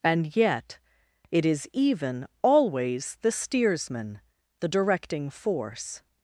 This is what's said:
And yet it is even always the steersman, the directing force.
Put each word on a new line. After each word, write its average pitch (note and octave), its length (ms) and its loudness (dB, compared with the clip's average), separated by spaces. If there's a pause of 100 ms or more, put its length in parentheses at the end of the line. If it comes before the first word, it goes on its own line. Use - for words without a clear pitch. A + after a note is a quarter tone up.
And E3 320 2
yet F#3+ 440 0 (520)
it E3 140 2
is D#3 280 0
even D3 540 0 (160)
always C3+ 760 2
the - 100 2
steersman, C#3 920 -2 (400)
the F3 80 -2
directing F3 640 -2
force. A#2+ 720 -6 (200)